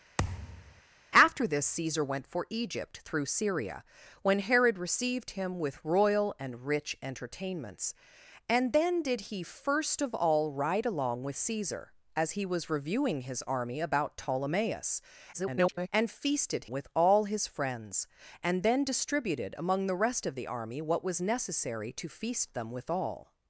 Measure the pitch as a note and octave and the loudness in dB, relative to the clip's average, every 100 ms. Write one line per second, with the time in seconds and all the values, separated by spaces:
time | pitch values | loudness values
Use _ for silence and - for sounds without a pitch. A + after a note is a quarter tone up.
0 | _ - - - - - - - - _ | _ -2 -2 -4 -10 -16 -20 -20 -20 _
1 | _ A3 D#4 - A3 D3 - - D#3+ D#3 | _ 8 8 6 0 2 0 -2 -2 0
2 | C#3 C3+ - F3 - A3+ A3+ A#2 - - | 0 -2 -2 -4 -4 -4 -2 -4 -6 -12
3 | - D#3 C#3 - G#3 F3 G2+ C#2 - - | -4 -2 -2 0 0 0 -2 -6 -14 -20
4 | - - G3 G3 G3 B3 A#3+ F#3+ F3 - | -20 -2 2 2 4 6 6 4 -4 -2
5 | B3 B3 - G3 F#3 F3+ D3 - D3+ F3+ | -2 -2 -4 -6 -4 -2 -2 -2 2 4
6 | G#3 G#3 G#3 - C3+ A#2+ C3 D3 - - | 6 4 0 -4 -8 -8 0 0 -2 -8
7 | C3+ C3 B2+ - F#3+ F#3 A2 F2 - - | -8 -6 -10 -6 -6 -6 -8 -8 -8 -8
8 | - - - - - B3 B3+ D4+ E4+ F4 | -20 -20 -20 -14 0 2 4 4 4 2
9 | D4 A#3+ - G3 E3+ - - D4 D4 - | 0 -2 -2 -8 -8 -4 0 0 0 -2
10 | C4+ A3+ E3 D3+ D#3 C#3 D3 G3 A3+ E3 | -2 2 4 4 2 0 0 2 0 0
11 | B2+ A#2+ C#3 - - A3 G3+ G2 - - | 0 0 -4 -4 -4 -2 -4 -6 -10 -20
12 | _ - D#3+ G#3 F#3+ F3 - D3+ C#3 A3+ | _ -2 0 -2 -2 -2 0 -2 0 0
13 | C#4+ D3 B2+ B2 - B2+ A#2+ C3 D#3+ C#3+ | 2 0 -4 -6 -2 -2 -2 -4 0 0
14 | D3 - - C3 C#3 F3+ A3 G#2+ - - | 0 -4 -2 0 2 0 0 -2 -4 -6
15 | - - - - F#3+ F#3 F3+ - F3+ G#3+ | -8 -20 -18 -6 -4 2 2 2 -2 0
16 | A3+ - C#4+ C#4+ - - - C3 - E3 | 0 -2 -2 -2 -2 -4 -4 -6 -2 4
17 | F3 G#3 G#3 G#3 - - C3+ A#2+ G#2+ - | 6 6 4 -4 -4 -2 -2 -2 -6 -6
18 | - _ - - E3+ F3+ G#3 C4 C#4 B3 | -8 _ -20 -4 0 2 4 2 2 -2
19 | - C#4+ A3+ C#3+ F#2+ - E3+ F#3+ G3 F#3 | 0 -2 0 -2 -4 -4 0 0 0 2
20 | A3+ B3+ F#3 C3+ E2 A#2+ A2+ C3 D#3 E3+ | 0 0 -4 -4 -6 -4 -4 -6 0 0
21 | F#3 F3 F#3 B3 - E3+ C3+ A2+ G#2+ - | 0 -2 0 0 -2 -4 -4 -4 -6 -8
22 | - - A3+ B3 - B2 A2+ B2 - F3+ | -10 -8 -6 -4 -4 -4 -6 -6 -4 -2
23 | C3 F2 - _ | -2 -6 -14 _